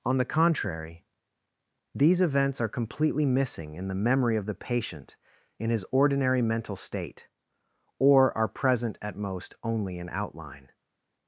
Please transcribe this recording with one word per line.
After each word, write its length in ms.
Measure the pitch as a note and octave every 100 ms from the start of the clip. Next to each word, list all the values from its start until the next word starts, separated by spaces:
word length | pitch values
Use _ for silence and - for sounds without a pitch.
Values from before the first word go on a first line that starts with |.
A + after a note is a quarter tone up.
On 140 | B2 C3
the 80 |
contrary, 800 | B2 D#3 E3+ E3 G2 D#2+ D#2+ E2+ _ _ _ _ _ _ _ _ _
these 280 | G#2+ D3 F3+
events 380 | F3 C#3 C#3 -
are 100 | A2+
completely 560 | - A2+ - D3+ B2+
missing 500 | C#3+ B2+ C3+ - D2+
in 120 | D#2 F#2+
the 60 |
memory 420 | F#2+ A2 C3+ A#2+
of 120 | A2 G2+
the 80 |
patient 600 | G2 - A#2+ - D#2 C2+ - _ _ _ _
in 120 | A2+
his 140 | A2+ F#2
ordinary 480 | C3 C#3 C#3 C3 B2+
mental 360 | A2+ A2+ A#2 G2
state 520 | - G2 D#2+ - - _ _ _ _ _ _ _
or 380 | C#3 C3+ C3 -
are 100 | A2
present 500 | - C3 B2 A#2 -
at 160 | G#2 G2
most 380 | G2+ F#2 - -
only 360 | A#2 A2+ G2 F2+
in 100 | F2
outline. 640 | F#2+ G#2 D#2+ D2+ C#2 C2+ _ _ _ _ _